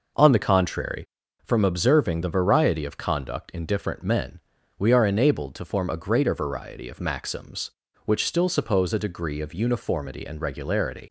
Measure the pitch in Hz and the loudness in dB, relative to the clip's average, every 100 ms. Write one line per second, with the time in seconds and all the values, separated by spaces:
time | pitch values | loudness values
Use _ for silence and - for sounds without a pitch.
0 | _ - 147 113 - 95 90 - - - | _ 4 6 6 4 4 4 -2 -6 -8
1 | 85 _ _ _ - 117 101 87 113 151 | -10 _ _ _ -2 2 2 2 4 4
2 | 113 82 87 92 92 135 139 78 71 - | 2 -2 0 0 4 4 2 0 -4 -6
3 | - 76 64 64 - 85 80 101 - - | -4 -2 -4 -10 -8 -8 -2 -2 -2 -4
4 | 90 113 64 67 _ _ _ _ 104 123 | -2 -2 -2 -12 _ _ _ _ 4 4
5 | 104 101 143 90 69 - 90 101 90 85 | 4 4 2 2 -6 -8 -4 -2 -2 -4
6 | 98 120 131 82 71 65 53 55 60 60 | 0 0 0 -2 -4 -4 -10 -12 -12 -6
7 | 82 67 - - - - - _ _ _ | -4 -4 -6 -10 -10 -12 -12 _ _ _
8 | - 107 - 170 175 - - 98 90 107 | -2 0 0 0 0 0 2 2 2 0
9 | 101 87 82 73 76 85 117 120 - 85 | -4 -4 -4 -4 -6 -2 -2 -2 -2 -4
10 | 71 67 - 78 73 69 71 104 76 64 | -4 -10 -10 -6 -6 -6 -2 -2 -2 -6
11 | - | -14